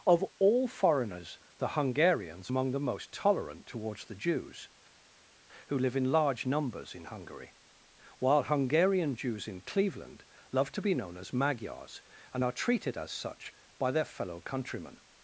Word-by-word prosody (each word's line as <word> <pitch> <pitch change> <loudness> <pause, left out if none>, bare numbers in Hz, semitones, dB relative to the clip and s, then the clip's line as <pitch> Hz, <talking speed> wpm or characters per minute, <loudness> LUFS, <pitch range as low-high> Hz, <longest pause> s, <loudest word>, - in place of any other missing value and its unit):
Of 175 +1 +7
all 230 +7 +6
foreigners 120 - +1 0.2
the - - 0
Hungarians 130 - +2
among 130 +2 0
the 140 +2 -1
most 145 - -4
tolerant 205 -1 0
towards 110 -3 -7
the - - -11
Jews, - - -3 1.0
who 140 - 0
live 130 0 +1
in 130 0 +2
large 145 -6 +3
numbers 135 -3 -2
in - - -13
Hungary, - - -13 0.6
while 140 +2 +5
Hungarian 155 +2 +3
Jews 115 -4 -4
in 95 -3 -9
Cleveland 195 - -2 0.3
love - - +2
to - - -4
be 200 -3 +3
known 90 - -5
as 90 +6 -11
Magyars 130 -3 -2 0.3
and 125 0 -1
are 125 0 +1
treated 225 - 0
as - - -6
such - - -7 0.2
by 130 -1 +1
their 155 +2 +2
fellow 85 -9 -8
countrymen. 130 +8 -7
135 Hz, 155 wpm, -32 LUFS, 120-160 Hz, 1.0 s, Of